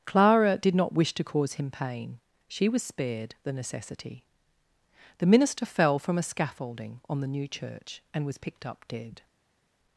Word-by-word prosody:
Clara 205 Hz, 0 st, +7 dB
did 190 Hz, -1 st, +2 dB
not 180 Hz, -1 st, +2 dB
wish 165 Hz, -2 st, +2 dB
to 175 Hz, -, -3 dB
cause 145 Hz, -3 st, -1 dB
him 145 Hz, -2 st, -6 dB
pain. 125 Hz, -3 st, -8 dB, 0.3 s
She 195 Hz, -, 0 dB
was 245 Hz, +2 st, +1 dB
spared 120 Hz, -, -6 dB
the 140 Hz, -, -5 dB
necessity. 120 Hz, -, -10 dB, 0.9 s
The -, -, 0 dB
minister 235 Hz, +5 st, +6 dB
fell 155 Hz, -10 st, +3 dB
from 175 Hz, +5 st, -2 dB
a 175 Hz, -, 0 dB
scaffolding 120 Hz, -8 st, -6 dB
on 145 Hz, -2 st, -3 dB
the 135 Hz, -, -4 dB
new 140 Hz, +1 st, -5 dB
church -, -, -11 dB
and 155 Hz, -2 st, -3 dB
was 140 Hz, -2 st, -7 dB
picked -, -, -12 dB
up -, -, -12 dB
dead. 115 Hz, -1 st, -11 dB
145 Hz, 170 wpm, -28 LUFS, 125-185 Hz, 0.9 s, Clara